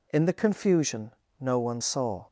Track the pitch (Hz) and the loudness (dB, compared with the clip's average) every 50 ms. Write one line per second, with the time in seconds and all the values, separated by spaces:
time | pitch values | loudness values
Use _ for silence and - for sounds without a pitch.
0 | _ _ - 151 160 175 175 - - 214 196 - - 208 180 165 147 - - 110 | _ _ 0 2 2 2 2 2 2 0 0 2 2 2 4 4 2 0 -4 -6
1 | 107 117 _ _ _ _ _ _ 131 131 127 123 117 120 120 120 117 - - 147 | -10 -12 _ _ _ _ _ _ -2 0 0 0 0 -2 -4 -4 -4 -4 -2 -2
2 | 127 113 101 90 95 _ | -2 -2 -4 -6 -10 _